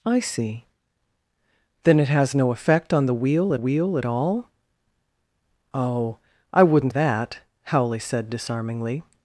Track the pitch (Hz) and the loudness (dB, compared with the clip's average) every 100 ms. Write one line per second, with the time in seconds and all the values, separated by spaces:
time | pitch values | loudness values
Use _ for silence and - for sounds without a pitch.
0 | 226 247 240 - 113 113 _ _ _ _ | 0 -2 -2 -4 -6 -6 _ _ _ _
1 | _ _ _ _ _ _ _ _ 165 151 | _ _ _ _ _ _ _ _ 4 4
2 | 139 147 135 139 127 120 - 160 - 156 | 4 2 2 2 0 0 2 2 2 0
3 | 135 120 131 156 196 131 123 143 180 165 | 0 0 0 0 0 -2 -2 -2 -2 -2
4 | 120 120 156 220 - _ _ _ _ _ | -2 -2 -2 -4 -8 _ _ _ _ _
5 | _ _ _ _ _ _ _ 135 127 123 | _ _ _ _ _ _ _ -4 -2 -2
6 | 117 113 _ _ _ 180 180 151 131 127 | -4 -6 _ _ _ 4 6 6 2 0
7 | 156 110 120 - _ _ - 147 120 110 | 0 -2 -4 -10 _ _ -2 0 0 -4
8 | - 120 110 120 - 117 113 117 113 139 | -4 -6 -4 -8 -6 -6 -6 -6 -6 -6
9 | - _ | -10 _